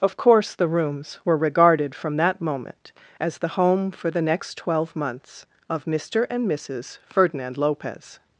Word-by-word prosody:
Of 195 0 +1
course 225 -4 +5
the 175 - +1
rooms 150 -3 -3
were 170 -3 +4
regarded 155 -2 +5
from 150 +1 -5
that 185 +4 +2
moment 140 -7 -6 0.3
as 160 +1 -3
the 165 +2 -4
home 185 +1 +3
for 170 -2 -4
the 170 - -2
next 160 +2 -2
twelve 160 -1 -2
months 140 -4 -7 0.2
of 160 -2 -4
Mister 160 +9 -1
and 245 -1 -3
Missus 140 - -5
Ferdinand 140 -10 +1
Lopez. 145 0 -4
160 Hz, 165 wpm, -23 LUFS, 150-180 Hz, 0.3 s, course